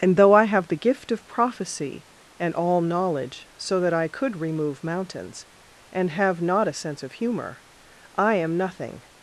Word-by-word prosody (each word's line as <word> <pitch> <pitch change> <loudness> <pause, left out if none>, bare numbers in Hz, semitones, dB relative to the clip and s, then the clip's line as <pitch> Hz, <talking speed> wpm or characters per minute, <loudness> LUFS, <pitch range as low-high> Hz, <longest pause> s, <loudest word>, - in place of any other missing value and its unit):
And 185 0 +4
though 200 0 +10
I 210 +1 +10
have 195 -5 +2
the 170 - -1
gift 240 - 0
of 225 -1 -3
Prophecy 195 - -3 0.3
and 170 -1 -2
all 175 +1 +2
knowledge 170 -7 -2
so 190 -2 -1
that 175 -1 +2
I 165 0 +1
could 260 - -4
remove 155 -4 -4
Mountains, 175 +3 -7 0.5
and 185 -1 -1
have 190 0 +1
not 185 +3 +2
a - - -5
Sense 145 -2 -8
of 130 -1 -11
Humor, 235 0 -5 0.5
I 215 +2 +4
am 165 -2 0
nothing. 185 0 -5
180 Hz, 175 wpm, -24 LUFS, 165-200 Hz, 0.5 s, though